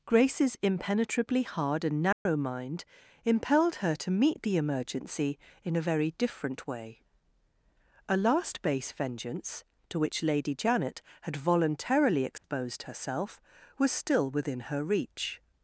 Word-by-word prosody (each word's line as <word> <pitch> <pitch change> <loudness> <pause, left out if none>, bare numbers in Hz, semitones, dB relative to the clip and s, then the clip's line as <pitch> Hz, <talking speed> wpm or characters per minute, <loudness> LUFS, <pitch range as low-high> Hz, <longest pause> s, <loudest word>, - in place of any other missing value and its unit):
Grace's 260 +3 +5
impenetrably 220 +6 +1
hard 155 - -1
and 150 -1 +1
narrow 190 -1 +2
mind 130 +3 -4 0.4
impelled 285 +9 +4
her 170 -5 0
to 185 - -4
meet 265 +12 +4
the 205 -5 +1
emergency 140 0 -2 0.3
in 170 -2 -2
a 165 0 0
very 155 -1 +2
different 150 - -3
way. 115 -4 -9 1.0
A 195 - +3
last 235 - +2
base 140 -7 -1
vengeance, 120 -3 -6 0.3
to 165 - -2
which 155 +1 0
Lady 145 -2 +1
Janet 230 - 0 0.2
had 160 -3 -5
voluntarily 170 - +3
exposed 130 -2 -6
herself, 170 +11 -5 0.4
was 275 -1 +4
still 260 - +2
within 140 -3 -3
her 145 +4 -3
reach. 205 +6 -2
160 Hz, 130 wpm, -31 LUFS, 140-225 Hz, 1.0 s, Grace's